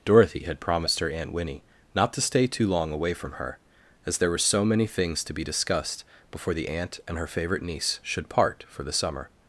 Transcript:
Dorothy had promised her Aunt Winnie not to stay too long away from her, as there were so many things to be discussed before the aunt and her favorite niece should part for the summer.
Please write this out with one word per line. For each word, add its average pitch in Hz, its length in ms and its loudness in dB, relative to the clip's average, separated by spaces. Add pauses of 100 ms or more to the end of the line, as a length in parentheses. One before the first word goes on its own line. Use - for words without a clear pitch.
Dorothy 101 380 6
had 78 160 -6
promised 82 400 0
her 82 100 0
Aunt 80 240 -6
Winnie 80 300 -6 (300)
not 110 200 2
to 143 80 -2
stay 127 260 4
too 117 200 0
long 85 240 2
away 80 220 0
from - 200 -8
her, 64 260 -8 (460)
as - 120 -2
there 87 120 4
were 85 80 0
so 101 280 4
many 110 220 4
things 87 360 -2
to - 100 -8
be - 100 -4
discussed - 640 -2 (260)
before - 240 -4
the 80 140 -4
aunt 85 400 -6
and 85 100 -6
her 82 80 -4
favorite 85 360 -2
niece 82 400 -4
should - 260 -6
part - 400 2
for - 160 -10
the 69 80 -6
summer. 71 380 -4 (180)